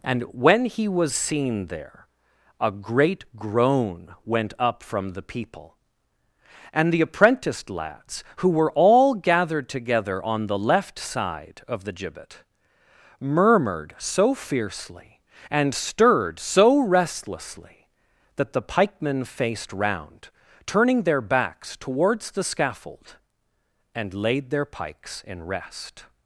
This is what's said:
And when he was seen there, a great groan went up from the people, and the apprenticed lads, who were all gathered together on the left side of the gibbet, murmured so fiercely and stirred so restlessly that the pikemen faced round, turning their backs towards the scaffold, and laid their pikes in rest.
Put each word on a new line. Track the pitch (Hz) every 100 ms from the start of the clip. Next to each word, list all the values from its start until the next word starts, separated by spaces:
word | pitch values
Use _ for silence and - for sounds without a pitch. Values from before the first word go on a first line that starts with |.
And | 131 123
when | 120 - 135 214
he | 254 - 214
was | 180 160
seen | - - 151 135 107 92
there, | 82 69 - _ _ _ _ _ _
a | 110
great | 101 98 120 156 190 -
groan | 107 107 113 127 139 110 87 85 -
went | - 113 107 -
up | 120 117
from | - 104 98
the | 92
people, | - 123 - 78 78 _ _ _ _ _ _ _ _ - -
and | 151 165
the | 165
apprenticed | 160 - 214 254 165 120 -
lads, | 90 80 73 - - - -
who | 185
were | 160 156
all | 143 180 240 269
gathered | 220 175 170 175 156 127
together | 135 120 117 101 95
on | 110 110 107
the | 101
left | 107 185 190 -
side | - - 95 78 80 - -
of | 113
the | 95
gibbet, | 92 90 76 - - _ _ _ _ _ _ - _
murmured | 135 151 208 226 117 82 76 -
so | - - 220
fiercely | 269 - 131 104 - - 87 - _ _ - -
and | 147 143
stirred | - - - 233 170 87 80
so | - 185 220 285
restlessly | 233 180 175 - - 85 - - 85 _ _ _ _ _ _
that | - 139
the | 131
pikemen | - - 208 _ 151 135
faced | 123 - 120 110 -
round, | 95 104 92 73 - - _ _ _
turning | - 196 240 254
their | 170 143
backs | 104 131 98 - - -
towards | - 131 185 226 -
the | -
scaffold, | 175 - 139 107 76 - - - _ _ _ _ _ _ _
and | 117 101
laid | 98 110 135 127
their | 143
pikes | 143 - 80 - - - -
in | 90
rest. | 82 92 - - - - - _